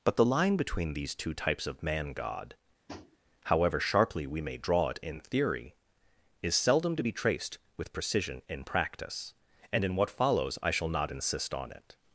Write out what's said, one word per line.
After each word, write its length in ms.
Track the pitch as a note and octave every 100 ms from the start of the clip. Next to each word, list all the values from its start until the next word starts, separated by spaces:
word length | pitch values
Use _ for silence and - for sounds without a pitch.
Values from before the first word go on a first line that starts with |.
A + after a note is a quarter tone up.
But 120 | -
the 100 | -
line 320 | A#2+ C#3 F#3+ G3
between 360 | - - D#2+
these 220 | C#2+ C#2+
two 180 | - E2+
types 340 | C#2+ - D#2 D2
of 160 | C2+
man 300 | D#2 D#2 C#2+
god, 420 | B1+ A1+ - - - _ _ _ - - _ _ _
however 340 | - E2 F2 D#2
sharply 480 | - G2+ - F2 C#2
we 140 | D#2
may 160 | D#2 F2+
draw 320 | - F2 C#2+
it 100 | -
in 180 | - C2+
theory, 540 | - C3 C3+ B1+ C2+ _ _ _ _ _ _ _
is 140 | F2
seldom 420 | - - D3 E3+ D#3
to 60 |
be 120 | A#2
traced 460 | - A#2 D#2+ - - _ -
with 140 | -
precision 500 | - - G#2+ E2+ C2 -
in 160 | D2
practice, 680 | C2+ F2+ D#2 - - - - _ _ _ -
and 120 | A#2
in 120 | F#2+ F#2
what 140 | G2+
follows 480 | - C3 G#2 C2+ -
I 80 | E2+
shall 200 | - E2
not 220 | D#2 D2
insist 420 | C2+ - C#2 -
on 180 | C2+ B1+
it. 240 | - _ - _